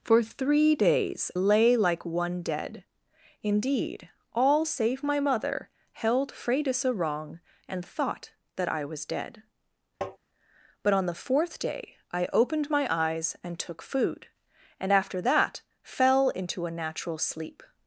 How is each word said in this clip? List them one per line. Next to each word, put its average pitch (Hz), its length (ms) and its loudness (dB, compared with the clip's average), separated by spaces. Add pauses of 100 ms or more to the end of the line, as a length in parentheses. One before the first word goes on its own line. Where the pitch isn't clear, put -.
For 226 200 6
three 294 520 2
days 139 580 2
lay 214 440 4
like 170 260 2
one 175 380 -2
dead; 165 420 -6 (580)
indeed, 208 680 0 (240)
all 285 320 4
save 247 380 -2
my 285 160 0
mother 254 500 -2 (220)
held 254 400 0
Freydisa 262 600 -2
wrong 156 480 -4 (280)
and 180 180 -6
thought - 460 -4 (240)
that 185 120 -2
I 151 160 -4
was 147 220 -8
dead. 160 380 -6 (1400)
But 202 100 4
on 190 140 2
the 170 100 -4
fourth 302 400 0
day - 400 -6 (140)
I 180 200 -2
opened 294 380 2
my 294 220 0
eyes 160 520 -2
and 175 140 -8
took - 240 -10
food, - 460 -2 (520)
and 190 140 0
after 190 300 2
that 247 400 0 (180)
fell 262 480 2
into 180 380 -4
a 165 40 -4
natural 160 460 -6
sleep. - 460 -8 (240)